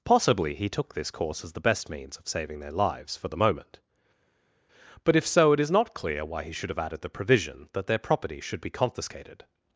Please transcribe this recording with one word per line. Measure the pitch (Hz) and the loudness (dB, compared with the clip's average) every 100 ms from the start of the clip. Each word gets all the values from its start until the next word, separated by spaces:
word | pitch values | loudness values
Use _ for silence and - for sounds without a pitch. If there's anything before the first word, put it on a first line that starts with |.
Possibly | - 240 - 107 78 | 6 4 6 2 0
he | 73 101 | -2 -4
took | - - | -2 -4
this | - 73 | -6 -8
course | - 80 78 | -4 -4 -4
as | 85 | -10
the | 80 | 0
best | 113 110 - | 0 0 -4
means | 76 67 - | -10 -12 -14
of | - | -8
saving | 90 76 73 | -6 -6 -10
their | 73 | -6
lives | 82 98 - - | 0 0 0 -12
for | - - | -10 -8
the | 78 | 2
moment, | 107 76 - - _ _ _ _ _ _ _ _ _ _ - - | 2 2 -8 -20 _ _ _ _ _ _ _ _ _ _ -20 0
but | - | 4
if | 160 - | 4 4
so | 175 156 | 6 6
it | 147 | 6
is | 147 | 4
not | 190 226 | 2 2
clear | - 85 73 | -4 -4 -4
why | 78 80 | -4 -6
he | 80 | -6
should | 80 90 | -8 -6
have | 80 | -4
added | 80 80 | -4 -6
the | 87 | -10
provision | - 98 123 76 65 73 | -8 4 4 2 -12 -8
that | 98 | -8
their | 98 110 | -2 -4
property | - 156 - 71 | 0 -2 0 -10
should | - 92 | -10 -8
be | - | -10
confiscated. | - 123 - - - - - - _ _ | -2 -2 -2 -10 -12 -16 -20 -20 _ _